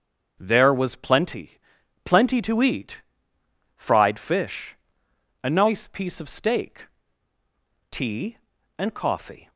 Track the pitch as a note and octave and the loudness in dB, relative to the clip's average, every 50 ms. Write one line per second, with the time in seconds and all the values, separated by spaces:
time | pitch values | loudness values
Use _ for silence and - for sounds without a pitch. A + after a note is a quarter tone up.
0 | _ _ _ _ _ _ _ _ F#2 F#2 A2+ B2 C3 C#3 C#3 B2+ C3 B2 - - | _ _ _ _ _ _ _ _ -2 2 4 6 6 6 4 2 -2 -4 -4 -12
1 | - - C3 C#3 F3 - - A2 D#2 - _ _ _ _ _ _ _ _ _ _ | 0 2 2 2 2 -4 -8 -14 -14 -16 _ _ _ _ _ _ _ _ _ _
2 | _ - F3+ F#3+ B3 A#3+ B3+ A#3+ G3 - A3+ A3 B3+ C4 D3+ G2 G2+ - - - | _ 2 4 4 4 4 0 -2 -2 -2 0 0 0 0 -2 -4 -10 -14 -20 -20
3 | _ _ _ _ _ _ _ _ _ _ _ _ _ _ _ _ - - A#2+ G#2+ | _ _ _ _ _ _ _ _ _ _ _ _ _ _ _ _ 0 4 6 6
4 | G#2 G2+ G#2+ - - - E3 G3 D3+ G2+ - - - - - _ _ _ _ _ | 6 4 2 -4 -4 -2 -2 -2 -2 -4 -8 -14 -14 -16 -20 _ _ _ _ _
5 | _ _ _ _ _ _ _ _ - C3 D3+ F#3 G3+ A3 A3 - - - - - | _ _ _ _ _ _ _ _ -4 0 2 2 2 2 0 -4 -10 -14 -10 -8
6 | G3 F3+ - - D#3+ - - - - G#3+ B3 G3+ - - _ - - _ _ _ | -8 -8 -8 -10 -14 -14 -14 -4 -2 -2 -2 -2 -4 -6 _ -20 -20 _ _ _
7 | _ _ _ _ _ _ _ _ _ _ _ _ _ _ _ _ _ _ - - | _ _ _ _ _ _ _ _ _ _ _ _ _ _ _ _ _ _ -8 -6
8 | C3+ A2+ G#2 A2 E3 A3+ - _ _ _ _ _ _ _ _ - F#3 A3+ - - | -6 -6 -6 -6 -8 -10 -12 _ _ _ _ _ _ _ _ -8 -8 -8 -8 -4
9 | F3+ C#3+ G2 E2+ - - D#2 - - _ _ | -4 -4 -4 -4 -8 -18 -20 -20 -20 _ _